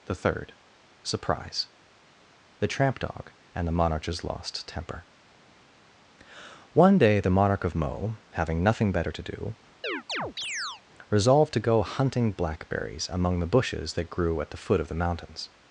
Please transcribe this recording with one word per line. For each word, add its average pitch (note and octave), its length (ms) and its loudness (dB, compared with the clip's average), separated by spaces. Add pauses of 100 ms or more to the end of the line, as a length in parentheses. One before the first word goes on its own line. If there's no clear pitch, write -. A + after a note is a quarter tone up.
The - 100 -4
Third - 380 -2 (500)
Surprise - 640 -4 (920)
THE G#2+ 80 0
TRAMP C#3 320 0
DOG - 320 -8 (220)
AND F2 140 -2
THE D#2+ 40 0
MONARCH'S E2 520 0
LOST - 440 -10
TEMPER - 380 -10 (1700)
One F#3+ 240 8
day G#2+ 220 6
the F#2+ 100 2
Monarch G2 340 4
of F2 120 -2
Mo, D#2+ 420 -2 (140)
having E2 320 0
nothing G#2 280 2
better F2 200 -2
to - 100 -12
do, - 340 -8 (1500)
resolved B2+ 460 4
to A#2+ 40 2
go A2+ 220 2
hunting A#2+ 520 -2
blackberries - 800 -6
among F2+ 280 0
the E2+ 80 -2
bushes D#2+ 480 0
that E2+ 160 -4
grew E2 300 -2
at C#2+ 100 -6
the - 60 -12
foot F#2 240 0
of - 80 -6
the D#2 60 -6
mountains. E2+ 540 -4 (220)